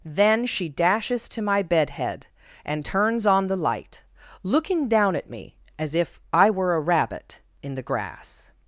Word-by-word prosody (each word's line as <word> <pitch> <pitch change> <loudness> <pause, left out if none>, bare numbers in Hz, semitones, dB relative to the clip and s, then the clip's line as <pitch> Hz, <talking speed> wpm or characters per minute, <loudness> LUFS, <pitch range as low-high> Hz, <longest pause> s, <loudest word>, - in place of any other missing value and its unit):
Then 210 +9 +3
she 190 -8 0
dashes 210 - +1
to 225 - -3
my 200 -1 +1
bedhead 165 -5 -1 0.4
and 150 0 -3
turns 215 +3 +1
on 195 -1 +4
the 190 0 -1
light, - - -4 0.4
looking 310 - 0
down 210 -5 +3
at - - -5
me - - -14 0.2
as 155 0 -4
if 170 -1 -1
I 215 - +7
were 185 -3 0
a 160 - 0
rabbit 165 +1 -1 0.2
in 140 -1 -7
the 130 - -7
grass. - - -6
190 Hz, 165 wpm, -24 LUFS, 165-220 Hz, 0.4 s, I